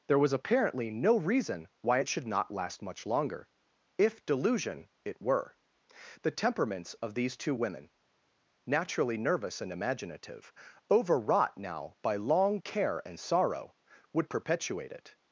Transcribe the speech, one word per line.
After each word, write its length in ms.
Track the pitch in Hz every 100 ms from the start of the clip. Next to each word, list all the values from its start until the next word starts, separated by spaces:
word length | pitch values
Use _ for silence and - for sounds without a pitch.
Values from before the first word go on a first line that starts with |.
| -
There 120 | 139
was 140 | 143
apparently 560 | 131 - 247 226 127 113
no 260 | 110 170
reason 540 | 233 165 262 202 90 80 _
why 180 | 113 123
it 100 | -
should 200 | - 120
not 260 | 101 -
last 300 | 101 90 -
much 220 | 101 -
longer, 460 | 101 127 143 76 - _ _ _ _ -
if 260 | 214 220 -
delusion 600 | 135 180 240 110 76 - _
it 160 | 101 -
were; 360 | 113 127 - _ _ _ _ - - -
the 80 | 160
temperaments 640 | 156 226 233 123 95 90
of 200 | - 113
these 220 | 107 123 -
two 180 | 160
women, 380 | 127 113 73 73 _ _ _ _ _ _ _ -
naturally 500 | 147 180 - 127 113
nervous 440 | 123 175 98 -
and 100 | 98
imaginative, 840 | 90 107 131 92 76 - 57 - - - - _
overwrought 680 | 208 180 147 110 190 147 -
now 400 | 98 80 76 _
by 140 | 113 104
long 440 | 107 165 196 208
care 400 | - 208 147 82
and 140 | - 107
sorrow, 560 | - 180 139 73 - _ _ - _
would 160 | 156 156
perpetuate 640 | 113 - 170 - 92 67
it. 240 | - - _ _